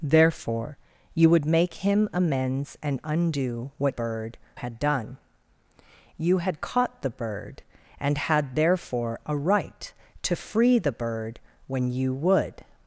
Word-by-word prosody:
'Therefore 150 -4 +3 0.3
you 165 0 +7
would 165 -3 +5
make 165 +3 +1
him 205 +1 +3
amends 140 -5 -1
and 145 -3 -2
undo 140 -6 -1
what 140 -1 0
bird 115 -2 -5 0.2
had 120 -2 -9
done? 135 -4 -1 1.0
You 175 +3 +2
had 175 -3 -2
caught 250 -9 -1
the 135 - -1
bird, 110 -3 -8 0.4
and 145 +1 +1
had 150 -3 0
therefore 130 -9 +1
a 150 -1 -1
right 205 - -1 0.3
to - - +1
free 240 +2 +3
the 145 - 0
bird 115 0 -5 0.3
when 130 -1 -1
you 130 +1 -1
would? 180 +8 +1
145 Hz, 135 wpm, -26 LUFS, 125-165 Hz, 1.0 s, you